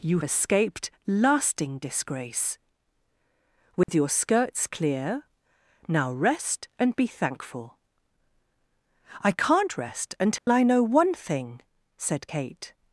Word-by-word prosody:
You 175 0 0
escaped 200 - +1 0.2
lasting 200 - +2
disgrace 130 -3 -3 1.2
with 180 -1 +1
your 145 -2 +3
skirts 235 - +2
clear, 155 - -3 0.6
now 150 -7 0
rest 185 - 0
and 245 -1 +2
be 255 -3 +1
thankful." 125 - -7 1.4
"I 205 - +4
can't 365 - +2
rest - - -6
until 215 +5 +1
I 250 +1 +5
know 245 0 +5
one 320 +10 +4
thing," 130 - -7 0.4
said 150 -3 -3
Kate. 145 -6 -8
180 Hz, 105 wpm, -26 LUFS, -, 1.4 s, I